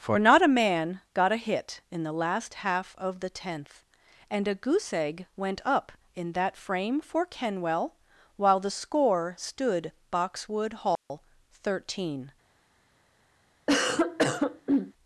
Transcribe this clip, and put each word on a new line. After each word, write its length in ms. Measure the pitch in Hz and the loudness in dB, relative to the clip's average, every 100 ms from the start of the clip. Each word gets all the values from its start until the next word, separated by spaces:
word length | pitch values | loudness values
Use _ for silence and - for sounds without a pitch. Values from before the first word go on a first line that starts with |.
For 160 | - 208 | 2 4
not 240 | 214 302 | 8 8
a 160 | 349 247 | 8 4
man 440 | 214 165 160 185 _ | 4 2 -2 -6 _
got 180 | - 185 | 0 2
a 60 | 226 | 2
hit 440 | 220 175 - - _ | -2 -2 -4 -16 _
in 100 | 175 | -6
the 100 | 156 | -4
last 440 | 160 165 202 - - | -2 -2 -2 -6 -6
half 300 | 202 180 190 - | -2 -2 -4 -8
of 220 | 190 185 | -8 -6
the 100 | 185 | -8
tenth, 540 | - 190 160 143 - _ _ _ - _ | -8 -8 -8 -10 -20 _ _ _ -20 _
and 160 | 208 202 | -4 -2
a 80 | |
goose 360 | 196 254 370 - | -2 0 0 0
egg 340 | 180 147 170 185 - | -2 -2 -4 -14 -6
went 240 | 190 190 | -6 -4
up 280 | 247 262 - - _ | 0 0 -2 -20 _
in 160 | - 170 | -8 -6
that 260 | 175 190 - | -2 -2 -4
frame 440 | - 185 202 277 | -4 -4 -2 -4
for 220 | - 320 | -2 -4
Kenwell, 720 | 359 - 240 190 170 165 226 _ _ _ _ | -4 -4 -4 -2 -2 -2 -4 _ _ _ _
while 240 | - 202 190 | 0 4 4
the 120 | 196 | 0
score 640 | - - 302 269 180 170 180 | -6 -2 2 4 4 0 -6
stood 540 | - - 262 180 165 _ _ | -12 -4 0 0 -4 _ _
Boxwood 720 | 180 185 - - 214 220 220 | -2 -2 -6 -6 -4 -4 -4
Hall, 400 | 202 170 _ 147 _ _ _ | -2 -2 _ -16 _ _ _
thirteen. 800 | _ 208 190 - - 175 139 135 _ _ _ _ _ _ _ _ _ _ _ _ _ - 285 - - 339 - - - 269 - - 277 190 - | _ -4 -4 -6 -6 -6 -6 -10 _ _ _ _ _ _ _ _ _ _ _ _ _ 0 2 2 0 -2 2 0 2 -2 -4 2 2 2 -12